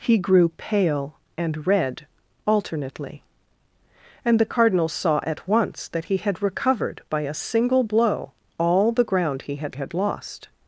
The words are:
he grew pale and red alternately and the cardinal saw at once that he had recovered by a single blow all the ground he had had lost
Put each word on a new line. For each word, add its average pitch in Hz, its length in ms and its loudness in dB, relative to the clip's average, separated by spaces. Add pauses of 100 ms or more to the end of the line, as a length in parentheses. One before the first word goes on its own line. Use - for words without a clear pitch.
he 226 140 4
grew 180 400 6
pale 151 600 0 (180)
and 156 300 -4
red 156 400 0 (400)
alternately 147 720 -4 (1040)
and 233 140 4
the 220 80 4
cardinal 190 400 2
saw 156 360 0
at - 240 -6
once 208 420 0
that 165 160 -6
he 196 120 0
had 185 240 -2
recovered 196 720 -2
by 151 100 0
a 139 140 -4
single 247 480 0
blow 214 500 0 (240)
all 185 340 2
the 233 120 2
ground 165 400 0
he 139 140 -6
had 139 200 -8
had 139 220 -8
lost - 540 -6 (180)